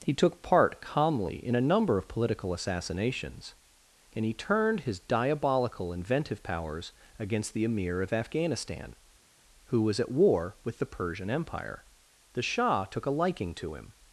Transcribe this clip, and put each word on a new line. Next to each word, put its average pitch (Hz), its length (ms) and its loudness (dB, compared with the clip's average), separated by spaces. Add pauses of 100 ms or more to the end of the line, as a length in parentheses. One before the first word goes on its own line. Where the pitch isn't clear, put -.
He 151 80 2
took - 280 2
part - 400 4
calmly 143 540 0
in 123 200 0
a 120 60 4
number 160 360 4
of 92 100 -2
political 113 460 -2
assassinations; 90 1000 -4 (600)
and 110 120 -2
he 110 80 0
turned 214 480 0
his 101 180 -4
diabolical 127 920 0
inventive 110 500 -2
powers 82 480 -6 (280)
against 107 340 -2
the 110 100 0
Emir 95 380 0
of 95 100 -2
Afghanistan, 117 840 -4 (720)
who 120 140 2
was 107 180 2
at 120 120 0
war 123 520 4
with - 160 -4
the 139 60 0
Persian 92 440 -6
empire. 135 560 -6 (480)
The 123 100 -2
Shah 165 420 0
took - 200 -8
a 139 60 0
liking 147 440 -2
to 78 200 -8
him. 57 180 -14 (200)